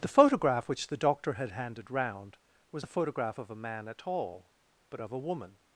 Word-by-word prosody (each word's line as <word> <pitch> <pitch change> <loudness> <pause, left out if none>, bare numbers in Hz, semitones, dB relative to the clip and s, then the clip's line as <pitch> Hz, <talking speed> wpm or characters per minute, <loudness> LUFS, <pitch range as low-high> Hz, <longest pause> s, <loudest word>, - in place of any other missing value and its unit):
The - - -1
photograph 260 - +7
which 140 -3 -2
the 145 - -4
doctor 145 0 +3
had 135 -2 -5
handed 120 -2 -8
round 105 -7 -3 0.3
was 150 - -7
the - - -9
photograph 150 - -2
of - - -9
a 110 - -10
man 110 -1 -7
at 115 - -12
all, 90 - -4 0.4
but - - -10
of - - -8
a 130 - -4
woman. 145 - -6
130 Hz, 210 wpm, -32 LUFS, 110-150 Hz, 0.4 s, photograph